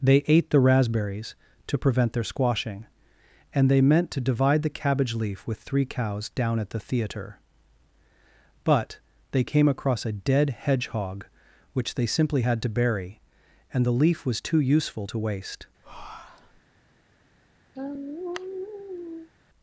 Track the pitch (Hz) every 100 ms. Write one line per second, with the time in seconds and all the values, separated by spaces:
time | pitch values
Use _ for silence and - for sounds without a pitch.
0 | 131 139 - 160 160 147 127 131 120 113
1 | 104 101 110 - _ _ - 143 139 123
2 | 120 120 113 - 127 110 113 98 110 _
3 | _ _ _ _ _ 139 135 135 135 156
4 | 175 139 127 117 135 151 151 - 143 135
5 | 127 113 110 95 - 110 - 139 131 -
6 | 110 104 104 - 117 113 107 110 - 123
7 | 107 104 98 - _ _ _ _ _ _
8 | _ _ _ _ _ _ - 135 110 -
9 | _ _ _ 135 123 147 147 131 135 120
10 | 117 104 - 135 147 120 - 131 - 113
11 | 95 98 - _ _ _ _ 131 - -
12 | 120 - 156 143 120 113 113 110 120 104
13 | 92 107 _ _ _ _ _ 131 123 120
14 | 156 170 - 113 - 160 131 151 - -
15 | 101 113 110 98 - - - _ - -
16 | - - - - _ _ _ _ _ _
17 | _ _ _ _ _ _ _ 262 277 277
18 | 277 302 359 359 370 381 403 415 392 359
19 | 339 330 320 _ _ _